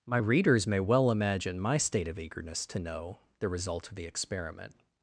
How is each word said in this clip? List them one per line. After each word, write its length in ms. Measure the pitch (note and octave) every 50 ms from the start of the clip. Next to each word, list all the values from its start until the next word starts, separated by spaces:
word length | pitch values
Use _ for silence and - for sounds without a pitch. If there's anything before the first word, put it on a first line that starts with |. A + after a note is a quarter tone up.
| _
My 100 | - B2
readers 500 | A#2+ G#2+ G#2+ B2 F3 G3+ D#3+ B2+ A2+ G2
may 140 | A2 G2+ G2
well 320 | F#2+ G2 A#2+ C3 C3+ A#2+
imagine 480 | A2+ G#2+ G#2 G2+ G2 F#2 - F#2+ F2+ F2+
my 180 | F#2+ A2 C#3+
state 300 | D3+ - - - G#2 E2+
of 140 | E2 D#2+ -
eagerness 440 | E2 D#2+ - E2 D#2 D#2+ D#2+ - -
to 120 | - - G#2
know 400 | F2 E2 D#2+ D#2+ E2+ F2 G2+ _ _ _ _ _
the 80 | G#2+ G2
result 400 | F2+ F2 F2+ F2+ E2+ E2+ - -
of 80 | G#2
the 100 | F#2+ E2+
experiment. 720 | E2 - - - _ G2+ F#2 E2+ D#2+ D#2+ - F#2+ - - _ _ _ _ _